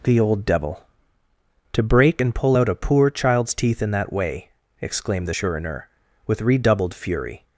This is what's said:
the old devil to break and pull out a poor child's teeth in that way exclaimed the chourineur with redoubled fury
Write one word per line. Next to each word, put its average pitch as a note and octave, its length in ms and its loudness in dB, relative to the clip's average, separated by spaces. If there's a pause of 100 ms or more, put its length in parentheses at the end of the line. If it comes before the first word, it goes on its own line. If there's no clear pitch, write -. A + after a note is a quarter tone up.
the B2 160 4
old G#2+ 260 0
devil D2+ 420 -2 (840)
to A#2 100 2
break B2+ 380 4
and B2 140 0
pull C3 220 2
out B2 140 2
a F#2 60 -2
poor C#3 340 2
child's B2 460 0
teeth A#2 260 -2
in G#2 120 -2
that G2+ 200 -4
way E2+ 380 -6 (300)
exclaimed - 460 -4
the E2+ 60 -4
chourineur D#2+ 560 -6 (380)
with A2 160 -2
redoubled A2+ 520 2
fury C2 500 -8 (140)